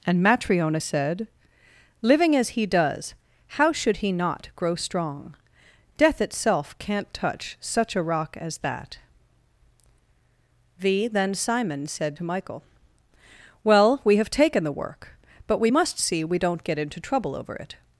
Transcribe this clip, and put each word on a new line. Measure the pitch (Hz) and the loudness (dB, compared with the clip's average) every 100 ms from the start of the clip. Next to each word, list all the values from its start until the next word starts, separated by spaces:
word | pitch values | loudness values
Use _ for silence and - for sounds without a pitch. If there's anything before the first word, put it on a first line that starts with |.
And | - 180 | 2 4
Matryona | 190 247 - 180 156 156 | 4 2 2 2 2 -2
said: | - 147 139 180 226 _ _ _ _ _ _ _ | -2 -2 -2 -4 -10 _ _ _ _ _ _ _
"Living | 226 302 339 | 4 4 6
as | 285 233 | 2 0
he | - 214 | -2 0
does, | 180 147 - - - _ _ _ | 2 2 -2 -12 -18 _ _ _
how | - 311 | 0 0
should | 311 240 202 | 2 -2 0
he | 202 | -2
not | 175 175 - - - | -2 -2 -4 -12 -6
grow | 170 175 | -4 -4
strong? | - 185 160 143 - - _ _ _ _ _ - | -4 -4 -4 -8 -14 -20 _ _ _ _ _ 4
Death | 311 - | 4 4
itself | 214 - 226 170 151 - | -4 0 0 0 -2 -12
can't | - 208 - | -6 -4 -6
touch | - 165 - - - | -4 -4 -4 -12 -14
such | - - 220 190 | -4 -2 -2 -2
a | |
rock | 160 160 156 - | -2 -4 -4 -8
as | 165 - | -10 -6
that." | 143 123 - - _ _ _ _ _ _ _ _ _ _ _ _ _ _ _ _ _ _ | -6 -6 -12 -20 _ _ _ _ _ _ _ _ _ _ _ _ _ _ _ _ _ _
V | 190 196 226 | 0 0 0
Then | 214 190 | 0 0
Simon | 196 - 233 214 143 151 | -2 -2 -2 -2 -4 -8
said | - 151 | -4 -6
to | 147 | -4
Michael: | 170 185 - 113 _ _ _ _ _ _ - - - _ | -6 -6 -8 -16 _ _ _ _ _ _ -20 -20 -20 _
"Well, | 214 208 214 277 | 4 6 6 4
we | 214 208 | 4 4
have | 220 | 2
taken | - 311 208 | 4 4 4
the | 156 | -2
work, | - - - - - _ - - | -6 -10 -12 -20 -20 _ -20 -2
but | 202 | 2
we | 226 | 4
must | 277 349 - | 4 2 -2
see | - 170 | -4 -2
we | 156 175 | -2 0
don't | 175 175 | 0 -2
get | - 151 | -4 -4
into | 151 170 | -4 -8
trouble | - 269 151 135 | -2 -2 -2 -8
over | - - | -10 -12
it. | - - _ | -12 -18 _